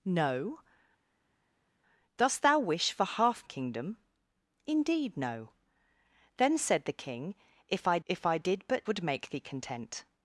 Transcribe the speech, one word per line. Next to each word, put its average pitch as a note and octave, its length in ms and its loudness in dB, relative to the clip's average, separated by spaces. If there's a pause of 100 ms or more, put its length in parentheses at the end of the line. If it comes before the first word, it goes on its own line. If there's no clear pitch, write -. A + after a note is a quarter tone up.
"No." E3 580 0 (1600)
"Dost C4 240 2
thou D4+ 160 6
wish F3 340 2
for G3 140 2
half A#3 420 0
kingdom?" B2+ 540 -6 (680)
"Indeed, D4+ 500 0
no." A#2 360 -6 (880)
Then C#4+ 200 4
said E3+ 280 0
the - 140 -6
King, C3+ 360 -10 (320)
"if F#3+ 200 -2
I F3 180 4
if - 220 -4
I E3 120 2
did F#3 280 -2
but B3+ 220 -2
would G3 160 -2
make C#3 260 -4
thee C#3 120 -6
content. B2 640 -10 (200)